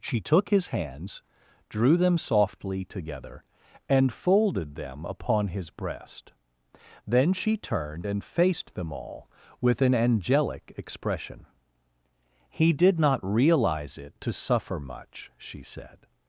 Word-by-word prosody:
She 120 -6 -2
took 160 - +2
his 200 -3 +3
hands, 80 +4 -6 0.5
drew 120 +9 +4
them 180 0 +3
softly 105 -7 0
together, 80 -8 -10 0.4
and 135 -1 +4
folded 185 - +1
them 70 +4 -9
upon 105 +3 -1
his 90 -2 -6
breast. - - -10 0.7
Then 130 - +4
she 190 +4 0
turned 85 - -5
and 100 0 -3
faced 180 0 0
them 85 -4 -6
all - - -11 0.3
with 125 +2 +2
an 130 -1 +5
angelic 115 -5 +1
expression. - - -7 1.0
"He 160 +1 +3
did 180 +4 +4
not 140 -5 +3
realize 100 - +2
it 70 0 -15
to - - -2
suffer - - -1
much?" 65 -2 -13
she - - -12
said. - - -13
115 Hz, 130 wpm, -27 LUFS, -, 1.0 s, an